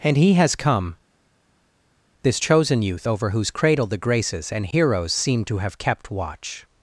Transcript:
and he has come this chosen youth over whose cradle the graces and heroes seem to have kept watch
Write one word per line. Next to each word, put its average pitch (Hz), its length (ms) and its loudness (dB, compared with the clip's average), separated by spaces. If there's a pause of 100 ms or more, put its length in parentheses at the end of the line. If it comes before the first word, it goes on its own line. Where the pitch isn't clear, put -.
and 147 140 2
he 180 160 6
has 175 220 4
come 98 400 -2 (1300)
this - 180 0
chosen 147 440 2
youth 92 260 -4
over 107 240 -2
whose 107 180 -2
cradle 151 380 0
the 98 100 -4
graces 110 560 -2
and 107 140 -4
heroes 107 440 0
seem 120 340 -2
to 107 120 -4
have 95 220 -6
kept - 320 -4
watch - 560 -10 (160)